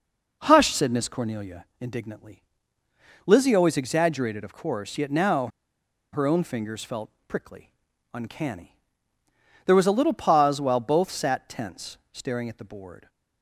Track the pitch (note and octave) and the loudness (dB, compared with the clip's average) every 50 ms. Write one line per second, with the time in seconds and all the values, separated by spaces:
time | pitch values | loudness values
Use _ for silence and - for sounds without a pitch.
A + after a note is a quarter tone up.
0 | _ _ _ _ _ _ _ _ - - D#4 D#4 C4 - - - D#3 B2 A#2+ A#2+ | _ _ _ _ _ _ _ _ 4 6 8 8 8 4 0 0 0 0 0 -2
1 | - - - - A#2 A2 A2 G#2+ G2+ F#2+ F2+ F2 - _ _ _ B2 A#2+ A2 A#2+ | -4 -4 -8 -6 -6 -6 -6 -8 -10 -12 -14 -18 -20 _ _ _ -12 -8 -8 -8
2 | G#2 A2 G#2+ G#2+ - G#2+ G2 _ _ _ _ _ _ _ _ _ _ _ _ _ | -8 -10 -14 -16 -18 -20 -20 _ _ _ _ _ _ _ _ _ _ _ _ _
3 | _ - - _ _ - G3+ C4+ C4 C4+ A3+ F#3 F3 E3+ D3 D3 B2+ A#2+ - D#3+ | _ -20 -20 _ _ 6 6 6 6 4 4 6 4 4 2 0 -4 -2 0 2
4 | E3+ E3+ D3 C3+ B2+ A2+ G#2 G#2 G2+ G2 - - - E3 B2+ G#2 G2+ - - - | 2 2 0 -2 -4 -4 -4 -8 -12 -14 -16 -10 -6 -6 -6 -6 -8 -8 -6 -8
5 | D3 C#3 C#3 D#3+ F#3 G#3 F3 C#3 B2+ A#2 _ _ _ _ _ _ _ _ _ _ | -6 -2 0 0 2 2 0 0 -2 -6 _ _ _ _ _ _ _ _ _ _
6 | _ _ - D3 C#3 C#3 D#3+ F3 E3 - - A2+ G#2+ G#2+ A2 G#2 - - B2+ A2 | _ _ -6 -2 0 0 0 0 -2 -4 -6 -6 -6 -8 -8 -12 -10 -10 -8 -10
7 | G#2+ - _ _ _ _ - E3+ _ - G2 - _ _ _ _ _ _ _ _ | -10 -12 _ _ _ _ -8 -8 _ -10 -20 -20 _ _ _ _ _ _ _ _
8 | _ _ - A#2+ A#2 - - - D#3+ C#3 G#2 F2 F2 - _ _ _ _ _ _ | _ _ -12 -12 -12 -12 -8 -8 -6 -6 -6 -10 -16 -20 _ _ _ _ _ _
9 | _ _ _ _ _ _ _ _ _ _ _ _ _ - F#3 F#3+ F3 G3 G3 A#3 | _ _ _ _ _ _ _ _ _ _ _ _ _ 4 4 6 6 4 2 2
10 | D4 E4 C4 - - - E3 D3+ C#3+ C#3+ C#3+ C#3+ C#3+ C3 B2 B2 A2+ - D3 E3 | 0 0 0 0 2 4 6 6 6 4 2 0 0 0 0 0 0 2 0 0
11 | F#3 - - - - C#3 C3 - _ _ - - A#2 F#2+ - - - - - _ | 0 0 -4 -6 -4 -4 -4 -4 _ _ -10 -10 -10 -10 -10 -14 -16 -16 -18 _
12 | _ _ _ - - C3+ B2 A#2+ A#2+ A#2 A2 _ G#2+ F#2+ G#2 G2+ F#2+ F2+ - - | _ _ _ -12 -8 -6 -6 -6 -6 -8 -12 _ -18 -16 -16 -16 -16 -18 -20 -20
13 | - _ _ _ _ _ _ _ | -20 _ _ _ _ _ _ _